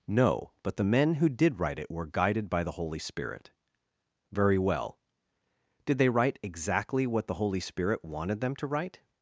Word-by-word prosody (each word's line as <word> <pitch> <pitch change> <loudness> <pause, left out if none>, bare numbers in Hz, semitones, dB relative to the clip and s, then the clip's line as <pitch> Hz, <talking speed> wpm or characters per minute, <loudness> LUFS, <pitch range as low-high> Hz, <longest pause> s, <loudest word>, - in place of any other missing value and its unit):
No; 120 +5 +3
but - - -4
the 105 - +1
men 135 +11 +4
who 165 +2 +5
did 160 +6 +3
write - - -2
it - - -9
were 85 0 -6
guided 100 +6 0
by 85 -1 +1
the 85 - -5
Holy 80 -2 -6
Spirit. - - -8 0.8
Very 100 -1 +4
well. 95 -3 -1 0.9
Did 145 -2 +2
they 130 -2 +6
write 120 +2 +3
exactly 100 - -1
what 115 -3 -1
the - - -3
Holy 100 -3 -1
Spirit 90 - -2
wanted 80 +7 -4
them 130 +2 -2
to 145 - -5
write? 150 +6 -4
105 Hz, 180 wpm, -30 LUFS, 90-130 Hz, 0.9 s, they